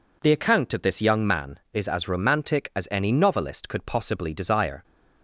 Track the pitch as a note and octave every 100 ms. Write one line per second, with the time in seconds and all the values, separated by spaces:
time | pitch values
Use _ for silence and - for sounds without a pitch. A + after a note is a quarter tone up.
0 | _ _ D3+ D3+ - A3+ B2 G#2+ G2 -
1 | G#2+ A2 G#2 E2+ C#2 - _ G#2+ G2 F2
2 | F#2 F2+ G#2+ D3+ - D3 - G2 F#2 G2+
3 | G2+ C3 G3 A2 C#2+ - - G2+ - A#2+
4 | - G2+ E2 D#2+ F2+ A2 E2+ C2+ _ _
5 | _ _